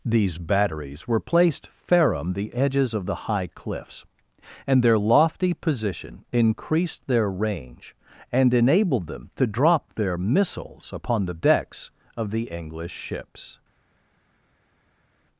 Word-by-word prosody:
These 105 -8 +1
batteries 80 -5 -2
were 115 -2 +2
placed 170 +1 +2
ferrum 125 - +1
the 100 +3 -5
edges 135 -2 +1
of 100 -4 -3
the - - -5
high 100 -4 0
cliffs, - - -9 0.6
and 130 -2 +4
their 115 -2 +6
lofty 155 - +3
position 110 - -4
increased 120 +9 0
their 115 -6 +2
range, 95 - -5 0.4
and 125 0 +4
enabled 130 - +3
them - - -11
to 130 - +2
drop 145 +9 +2
their 95 -5 -1
missiles 125 - -2
upon 115 -5 -1
the 90 - -5
decks 85 - +1 0.3
of 110 -3 -4
the 110 +1 -1
English 85 -2 -8
ships. - - -10
115 Hz, 125 wpm, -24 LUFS, 90-135 Hz, 0.6 s, their